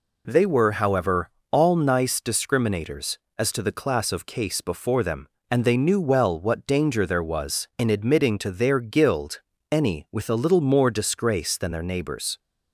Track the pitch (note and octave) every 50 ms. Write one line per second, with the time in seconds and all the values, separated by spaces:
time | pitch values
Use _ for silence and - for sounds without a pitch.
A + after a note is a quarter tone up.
0 | _ _ _ _ _ A2+ A#2 D#3+ G3+ G3 D#3 B2 A2 G#2+ G2+ G#2 G#2+ G2+ G2 F#2
1 | E2+ G2 F#2 F2+ E2+ _ _ _ _ _ - C#3 D#3+ F3 F3+ E3+ D3+ C#3 B2+ B2+
2 | B2+ B2 - - _ - G#2+ - - - C#3 C3 A#2+ A2 G2 E2+ D#2+ D2+ C#2 D2
3 | - - - _ _ _ _ - A2+ - - - F#2+ G2+ - - - C#3 C3 A#2
4 | G#2 - - F2 - - - C3 A2 F2+ - - _ - F2 - - A#2+ B2+ C3
5 | G#2 F2+ D#2 C#2 C#2 _ _ _ _ _ B2 B2 A2+ B2 A#2+ B2+ C3+ E3 G3+ G3+
6 | E3+ C3 C3+ C3 A#2+ F#2+ E2+ D#2 F2 G#2+ A#2 - - - C#3 C#3+ D#3 D3+ B2 A2
7 | F#2+ E2+ F#2 F2 E2 D#2+ D#2+ D#2 D2 C#2 - - - _ _ - B2 A2+ G#2 G2+
8 | G#2 A#2+ D3 D#3+ C#3+ B2 G#2 G2 - G#2 F#2 F#2 A#2+ C3 C#3 C3 A#2+ G#2+ - D3
9 | D#3 B2+ F2+ D2+ D2 D2 - - _ _ _ _ _ _ D3 D#3 D3+ A2 E2+ D2+
10 | - _ - G#2+ - - A2+ A2+ B2+ E3 F#3+ F3+ D3 C3 C3+ C#3 C3+ B2+ G#2+ G#2+
11 | G#2 - - - A2+ A#2 G#2+ F2 D#2 - - - - F2 E2+ D#2+ E2 F2 F2+ F2+
12 | D#2 C#2 C2+ A1+ - - - _ _ _ _ _ _ _